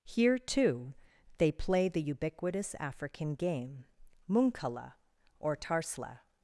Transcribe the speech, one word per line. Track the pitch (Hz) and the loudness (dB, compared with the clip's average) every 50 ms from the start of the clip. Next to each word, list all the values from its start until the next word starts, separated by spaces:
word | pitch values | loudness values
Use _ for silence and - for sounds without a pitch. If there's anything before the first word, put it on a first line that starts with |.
| _ | _
Here, | - - 233 233 247 254 | -4 2 4 6 6 4
too, | 247 - - - 277 269 190 123 120 123 131 143 - - - _ _ _ - - | 2 -2 0 2 4 4 4 4 0 -6 -10 -14 -16 -20 -20 _ _ _ -20 0
they | - 170 156 | 4 4 4
play | 151 - - - 190 185 185 185 | 4 0 0 2 4 4 2 2
the | 165 170 | 0 0
ubiquitous | 151 143 143 - 160 156 - - - 180 180 196 202 - - - | -2 -2 -2 -2 -4 -6 -4 -4 -4 -4 -2 -4 -6 -6 -8 -8
African | - 139 135 - 151 139 - - 156 151 147 | -8 -8 -6 -8 -10 -10 -8 -6 -4 -4 -2
game, | - 175 180 170 131 123 131 139 131 123 _ _ _ - - - - _ | -2 -2 -2 -2 -2 -4 -8 -12 -14 -16 _ _ _ -20 -20 -20 -20 _
munkala | - 190 233 262 254 - - - 127 120 120 120 127 - _ _ _ _ _ _ _ _ _ | 2 4 4 4 4 2 0 -4 -4 -4 -6 -10 -12 -16 _ _ _ _ _ _ _ _ _
or | - 151 147 | -2 -2 -2
tarsla. | 143 - - 170 165 156 - - - 120 120 120 120 _ _ _ _ | -2 -2 -2 0 0 0 -4 -8 -8 -8 -10 -12 -16 _ _ _ _